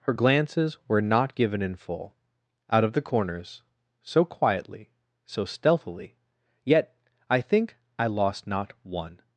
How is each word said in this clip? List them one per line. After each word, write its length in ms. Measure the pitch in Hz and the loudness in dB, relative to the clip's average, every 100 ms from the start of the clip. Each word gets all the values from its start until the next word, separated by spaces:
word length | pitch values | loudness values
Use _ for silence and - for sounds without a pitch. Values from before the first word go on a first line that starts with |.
Her 120 | - | -4
glances 640 | 117 123 143 151 - 160 - _ | 2 4 4 0 -2 -4 -6 _
were 140 | 107 | 0
not 340 | 107 113 135 | 4 2 0
given 260 | - 110 101 | 0 0 0
in 160 | 98 92 | -4 -6
full, 380 | - 87 90 _ _ _ _ _ _ | -10 -10 -10 _ _ _ _ _ _
out 140 | 113 | 2
of 80 | 110 | 2
the 100 | 135 | -2
corners, 600 | 143 120 92 87 85 - _ _ _ _ | 0 0 0 -6 -12 -20 _ _ _ _
so 240 | - 160 | 0 0
quietly, 640 | 175 - 127 95 - 98 107 _ _ _ _ | 0 0 0 0 -6 -18 -20 _ _ _ _
so 180 | - | -8
stealthily, 720 | 98 - 151 165 - 87 98 _ _ _ _ _ | -6 0 2 2 -2 -14 -16 _ _ _ _ _
yet 320 | - 156 - _ _ _ _ | 2 2 2 _ _ _ _
I 120 | 127 | -2
think 360 | - 214 226 _ _ - | 2 0 0 _ _ -4
I 80 | 117 | -2
lost 400 | 104 98 101 - | 0 -2 -2 -6
not 260 | 98 98 - | -4 -6 -12
one. 360 | 95 87 82 87 _ | -10 -8 -8 -16 _